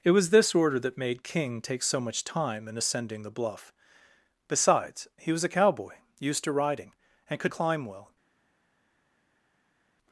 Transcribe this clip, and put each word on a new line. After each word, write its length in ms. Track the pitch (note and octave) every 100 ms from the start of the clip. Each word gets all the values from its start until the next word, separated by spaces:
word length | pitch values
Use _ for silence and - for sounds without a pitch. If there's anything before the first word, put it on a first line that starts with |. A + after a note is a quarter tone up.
It 80 | F3
was 200 | G3 E3+
this 240 | G#3+ A3
order 240 | F3 D#3 C3
that 180 | B2+ -
made 260 | B2+ B2
King 380 | - F3 C3+ A#2
take 220 | - B2+
so 160 | - C#3+
much 240 | A#2+ -
time 440 | - E3 C#3+ G#2+ A2
in 100 | A2+
ascending 440 | - C3 A#2 G#2+
the 100 | G#2
bluff. 400 | A2+ A#2 F#2+ - _ _ _ _ _ _ _ _
Besides, 600 | D3 - D3+ F2+ - - _
he 140 | D#3+
was 120 | E3
a 60 | -
cowboy, 440 | F3 G3+ B2+ G2 - _ _
used 240 | C#3 C#3+
to 60 | -
riding, 420 | C#3+ D3 C#3+ - _ _ _ _
and 100 | D3
could 140 | F3+
climb 340 | - E3 D#3+
well. 260 | A#2 F#2+ G#2 _ _ _ _ _ _ _ _ _ _ _ _ _ _ _ _ _ _ _ _